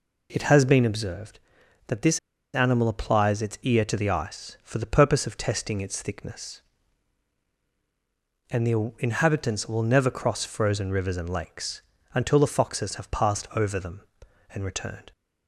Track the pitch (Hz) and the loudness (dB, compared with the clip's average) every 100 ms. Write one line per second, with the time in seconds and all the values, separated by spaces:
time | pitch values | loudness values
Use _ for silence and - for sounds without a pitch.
0 | _ _ _ - - 147 131 135 117 107 | _ _ _ -6 4 6 8 4 4 -2
1 | 104 90 101 - _ _ _ _ - 117 | -6 -8 -14 -20 _ _ _ _ -8 0
2 | 160 160 _ _ _ 135 127 120 113 110 | 0 0 _ _ _ 0 2 4 2 -2
3 | - 110 104 104 107 - 135 117 107 107 | 2 4 4 0 -4 -4 2 2 2 -2
4 | 101 85 76 - - - - 113 110 - | 0 -2 -4 -12 -16 -20 -10 -8 0 4
5 | 143 143 - - - 110 - 104 98 - | 6 4 -2 -6 -4 -4 -4 -6 -6 -8
6 | - - - - - - _ _ _ _ | -8 -10 -12 -12 -16 -16 _ _ _ _
7 | _ _ _ _ _ _ _ _ _ _ | _ _ _ _ _ _ _ _ _ _
8 | _ _ _ _ _ 120 117 113 110 - | _ _ _ _ _ -2 2 0 -2 -4
9 | 123 110 160 151 - 104 - 113 113 135 | -4 2 2 2 -2 -4 -4 -2 4 4
10 | 127 - 120 104 - - 107 101 95 95 | 4 -2 -4 -4 -8 -2 0 0 0 -2
11 | 92 90 85 90 78 - - - _ _ | -2 -4 -4 -6 -8 -10 -10 -10 _ _
12 | _ 127 120 143 143 - 117 - 104 - | _ -4 2 4 4 2 -2 -2 -8 -8
13 | - - 107 101 - 113 104 101 87 98 | -8 0 0 0 -6 -2 -2 -2 -8 -14
14 | _ _ - _ _ 104 95 - 98 - | _ _ -20 _ _ -8 -6 -6 -10 -12
15 | - _ _ _ | -20 _ _ _